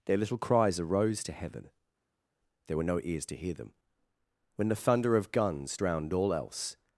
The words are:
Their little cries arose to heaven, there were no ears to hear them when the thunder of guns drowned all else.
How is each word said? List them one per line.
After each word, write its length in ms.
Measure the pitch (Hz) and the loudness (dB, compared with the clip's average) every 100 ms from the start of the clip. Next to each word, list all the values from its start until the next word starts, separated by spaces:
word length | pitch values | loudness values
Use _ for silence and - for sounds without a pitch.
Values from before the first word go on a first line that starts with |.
Their 120 | - 98 | 2 0
little 220 | 107 120 | 2 -4
cries 400 | - 120 107 87 | 4 4 4 2
arose 440 | 82 98 110 107 | 0 2 2 -2
to 80 | - | -8
heaven, 380 | 80 80 - - _ _ _ _ _ _ _ _ _ - | -8 -10 -12 -16 _ _ _ _ _ _ _ _ _ -4
there 100 | 78 | -2
were 160 | 85 | 0
no 80 | 87 | -2
ears 220 | 87 80 - | -2 -6 -6
to 100 | 69 | -8
hear 180 | 90 | -8
them 180 | 73 53 _ _ _ _ _ _ _ _ - | -8 -12 _ _ _ _ _ _ _ _ -2
when 120 | 107 | 0
the 140 | 107 | 2
thunder 340 | - 120 120 113 | 4 4 4 2
of 140 | 101 | 2
guns 460 | 120 101 73 69 | 2 2 0 -8
drowned 400 | - 95 80 78 | -2 0 0 0
all 180 | 90 101 | 0 0
else. 440 | 80 57 - - - _ | -2 -4 -10 -10 -12 _